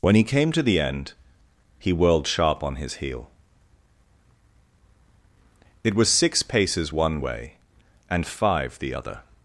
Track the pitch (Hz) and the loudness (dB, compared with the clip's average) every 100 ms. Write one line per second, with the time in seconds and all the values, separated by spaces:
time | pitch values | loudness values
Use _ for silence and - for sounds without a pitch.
0 | 87 107 110 139 156 160 127 87 69 69 | 6 4 4 2 2 0 2 2 0 -4
1 | 69 - _ _ _ _ _ _ 95 85 | -10 -16 _ _ _ _ _ _ -2 2
2 | 87 82 - - 80 71 73 67 67 - | 4 4 0 0 0 0 -6 -6 -10 -8
3 | 69 62 58 _ _ _ _ _ _ _ | -10 -10 -14 _ _ _ _ _ _ _
4 | _ _ _ _ _ _ _ _ _ _ | _ _ _ _ _ _ _ _ _ _
5 | _ _ _ _ _ _ _ _ 110 101 | _ _ _ _ _ _ _ _ 0 2
6 | 110 - 170 - - 113 95 - 78 78 | 2 4 2 0 -2 0 0 -2 -2 0
7 | 80 76 65 57 58 _ _ _ _ _ | 0 0 -6 -8 -12 _ _ _ _ _
8 | _ 87 82 - 107 82 64 - 67 64 | _ -4 -4 -2 0 0 -4 -8 -8 -8
9 | 58 - - _ | -10 -14 -18 _